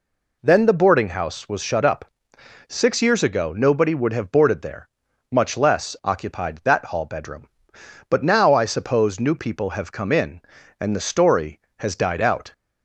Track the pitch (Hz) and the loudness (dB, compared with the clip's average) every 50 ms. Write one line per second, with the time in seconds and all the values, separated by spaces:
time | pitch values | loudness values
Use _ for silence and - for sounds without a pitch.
0 | _ _ _ _ _ _ _ _ - 135 170 208 226 214 196 156 180 196 175 135 | _ _ _ _ _ _ _ _ 4 4 4 6 6 4 4 6 6 6 6 6
1 | 110 92 85 92 87 78 - - - - 104 92 - - 127 113 110 - 95 - | 2 -2 -4 -4 -6 -6 -6 -10 -10 -8 -8 -8 -4 -2 -2 2 2 2 0 0
2 | - _ _ _ _ _ _ _ - - - - - _ - - - 247 240 - | -10 _ _ _ _ _ _ _ -20 -20 -20 -20 -20 _ -4 0 0 0 0 0
3 | 233 233 240 196 - 120 92 98 85 78 85 101 127 139 147 139 165 156 165 143 | 0 0 0 0 0 -2 -2 -2 -4 -4 -4 0 2 2 2 2 0 0 0 -2
4 | 120 113 110 120 107 95 - 147 156 131 101 80 - 78 69 - - _ _ _ | -2 -2 -2 -4 -6 0 4 4 4 4 2 -2 -4 -12 -12 -12 -20 _ _ _
5 | _ _ _ _ _ _ 127 127 110 - - 117 135 151 113 85 - - - - | _ _ _ _ _ _ 0 0 0 0 -2 0 2 2 0 0 -4 -12 -14 -8
6 | - 98 95 - - - - - 90 82 80 76 _ 131 139 - - - - 82 | -6 -6 -6 -4 -6 -10 -8 -6 -8 -8 -8 -4 _ 0 0 0 -2 -6 -6 -6
7 | 78 - 82 80 78 76 71 78 - _ _ _ _ _ _ - - - - - | -6 -6 -10 -12 -10 -12 -16 -16 -18 _ _ _ _ _ _ -20 -20 -20 -20 -20
8 | _ _ 127 127 123 160 202 226 202 156 143 123 117 110 - 131 - - 123 113 | _ _ -2 0 2 2 2 4 4 4 4 4 2 0 -4 -6 -4 -2 0 2
9 | 110 107 92 92 117 143 160 - - 117 98 - 107 95 - 107 95 - - - | 2 0 0 -2 -2 -2 -2 -2 -4 -8 -6 -4 -6 -6 -4 -8 -10 -10 -10 -8
10 | 104 98 143 165 104 76 82 87 _ _ - - - _ _ _ 101 104 104 90 | -4 -2 0 -2 -2 -4 -10 -18 _ _ -20 -20 -20 _ _ _ -4 -4 -4 -4
11 | - - - 165 175 175 127 90 78 76 73 _ _ _ _ _ - 107 87 - | -4 -4 0 2 4 4 4 2 -2 -6 -12 _ _ _ _ _ -8 -8 -4 -4
12 | 104 90 85 87 107 120 92 - - - _ _ _ _ _ _ | -4 -4 -2 0 0 0 0 -2 -6 -18 _ _ _ _ _ _